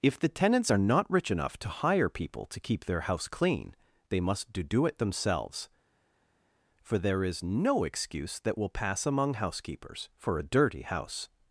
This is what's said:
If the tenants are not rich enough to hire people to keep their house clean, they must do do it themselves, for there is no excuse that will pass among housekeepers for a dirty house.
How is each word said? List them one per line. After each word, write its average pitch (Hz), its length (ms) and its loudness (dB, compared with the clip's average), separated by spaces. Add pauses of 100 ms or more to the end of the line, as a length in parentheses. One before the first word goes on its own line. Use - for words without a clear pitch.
If - 140 4
the 165 120 2
tenants 220 420 4
are 104 80 6
not 113 320 4
rich 180 200 2
enough 80 280 -2
to - 100 -10
hire 156 400 2
people - 380 -6
to - 140 -12
keep - 260 -2
their 85 160 0
house - 260 -4
clean, 127 480 -2 (320)
they 95 140 0
must 95 280 -2
do 92 140 -4
do 117 220 2
it - 120 -4
themselves, 87 720 -2 (1160)
for 110 160 0
there 95 240 2
is 90 220 -2
no 147 400 0
excuse - 560 -6
that - 180 -2
will 104 140 -2
pass 98 340 -4
among 139 300 0
housekeepers - 840 -8
for 85 220 -2
a 80 60 -2
dirty 120 400 2
house. - 440 -8 (240)